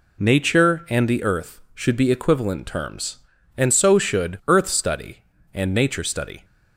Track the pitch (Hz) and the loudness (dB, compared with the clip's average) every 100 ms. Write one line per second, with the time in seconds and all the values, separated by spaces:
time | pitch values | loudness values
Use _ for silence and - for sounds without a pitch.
0 | _ _ 104 139 143 165 170 160 - 120 | _ _ 2 2 4 4 2 0 -2 0
1 | 120 120 107 87 80 - - - - 123 | 0 0 0 -4 -6 -20 -20 -4 -2 0
2 | 131 123 - 139 104 82 - 87 67 52 | 0 2 0 0 0 -6 -8 -8 -8 -10
3 | - - _ _ _ - 131 - 196 196 | -12 -12 _ _ _ -2 2 4 4 4
4 | - 98 85 92 - 185 185 - - 73 | 2 -2 -2 -6 2 2 2 -4 -2 -4
5 | 53 - _ _ _ 98 95 98 135 - | -8 -18 _ _ _ -4 -2 0 0 -2
6 | 80 - 50 - _ _ _ | -6 -6 -8 -14 _ _ _